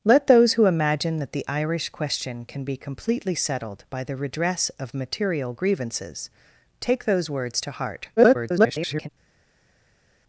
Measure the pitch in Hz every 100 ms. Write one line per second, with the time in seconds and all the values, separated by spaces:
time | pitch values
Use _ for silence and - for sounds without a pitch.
0 | 202 277 - 240 233 226 202 165 151 151
1 | 165 160 139 147 - 143 156 165 - -
2 | 147 - 131 120 120 139 135 135 - 135
3 | - 240 190 170 - 131 113 98 - 131
4 | 131 131 139 151 170 180 - - 131 139
5 | 131 - 202 160 123 120 196 175 117 -
6 | 95 73 - _ _ _ _ _ - 247
7 | - 185 160 139 123 - - - 123 87
8 | - - 226 262 233 180 220 - 165 151
9 | 147 _ _ _ _ _ _ _ _ _
10 | _ _